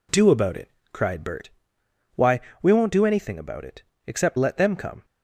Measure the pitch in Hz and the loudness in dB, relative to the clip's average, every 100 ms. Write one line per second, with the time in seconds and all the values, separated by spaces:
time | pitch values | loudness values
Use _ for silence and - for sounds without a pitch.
0 | _ 190 214 123 98 82 - _ _ - | _ 4 4 4 0 -4 -16 _ _ -6
1 | 98 87 80 82 - _ _ _ _ _ | -4 -4 -10 -12 -14 _ _ _ _ _
2 | _ - 127 127 - _ 170 220 226 190 | _ 0 2 2 -6 _ 2 2 2 2
3 | 214 208 - 85 73 - 65 - _ _ | 2 0 -4 -12 -12 -12 -14 -18 _ _
4 | - - 135 127 131 - 196 190 - - | -12 -4 -2 0 -2 0 0 0 -8 -14
5 | _ _ | _ _